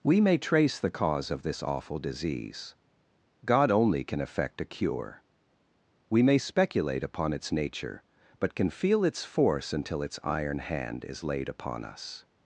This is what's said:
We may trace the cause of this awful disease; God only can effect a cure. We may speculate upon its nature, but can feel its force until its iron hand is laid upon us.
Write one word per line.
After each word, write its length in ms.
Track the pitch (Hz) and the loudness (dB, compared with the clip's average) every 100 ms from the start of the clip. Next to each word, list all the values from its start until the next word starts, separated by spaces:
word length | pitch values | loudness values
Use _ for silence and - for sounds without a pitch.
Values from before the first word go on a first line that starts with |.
We 160 | 143 196 | 4 6
may 200 | 202 165 | 6 4
trace 400 | - 160 151 - | 4 4 4 2
the 100 | 95 | -4
cause 400 | - 85 73 71 | 0 0 0 -2
of 140 | 69 | -4
this 180 | 78 76 | -4 -4
awful 380 | 73 67 - 76 | -4 -4 -6 -6
disease; 760 | 69 65 82 65 53 - - _ _ _ _ _ _ _ | -6 -4 -4 -4 -8 -12 -16 _ _ _ _ _ _ _
God 240 | - 123 143 | 2 4 6
only 340 | 101 113 73 | 4 4 2
can 160 | - 73 | -2 -4
effect 400 | 67 - 69 - | -4 -2 -4 -4
a 60 | |
cure. 580 | - - 87 62 52 - _ _ _ _ _ _ _ _ _ | -10 -4 -2 -2 -8 -14 _ _ _ _ _ _ _ _ _
We 140 | 113 | 4
may 160 | 127 139 | 6 4
speculate 640 | - - 190 - 73 67 | 2 2 2 2 0 -2
upon 300 | 69 - 78 | -4 -2 -2
its 180 | 73 - | -2 -2
nature, 520 | 78 71 - 57 50 _ _ _ _ | -2 -2 -4 -10 -12 _ _ _ _
but 160 | 95 | -4
can 160 | - 92 | 0 -2
feel 340 | - 185 214 | 0 2 2
its 180 | 180 - | 2 -2
force 500 | - - 123 73 - | -4 2 4 2 -2
until 280 | - - 78 | -4 -2 -4
its 180 | 73 - | -4 -6
iron 340 | - 76 73 71 | -4 -2 -2 -4
hand 480 | - 76 60 62 | -4 -6 -4 -8
is 180 | - 67 | -10 -8
laid 240 | 78 69 65 | -4 -4 -6
upon 380 | 62 67 58 | -8 -8 -8
us. 400 | 55 50 - - _ _ | -10 -14 -16 -16 _ _